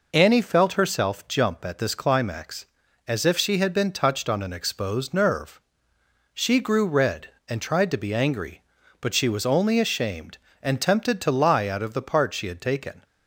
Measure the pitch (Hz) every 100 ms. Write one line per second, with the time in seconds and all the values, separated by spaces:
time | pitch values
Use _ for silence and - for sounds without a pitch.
0 | _ 156 196 240 196 170 185 - 196 -
1 | 98 98 - - 113 82 90 - 113 -
2 | 147 131 113 80 - - - _ _ _
3 | - 113 165 175 - 190 190 180 202 185
4 | 135 139 - 107 95 87 - - 98 113
5 | 135 180 202 95 - - _ _ _ _
6 | _ _ _ - - 247 214 214 202 143
7 | 131 78 - _ - 113 - 165 196 131
8 | 101 110 143 120 80 - _ _ _ _
9 | 123 - 123 104 123 147 208 226 220 -
10 | 113 85 82 - _ _ 135 135 - 214
11 | 240 202 - 131 160 139 101 98 110 123
12 | - 156 123 - 95 87 127 135 - -
13 | _ _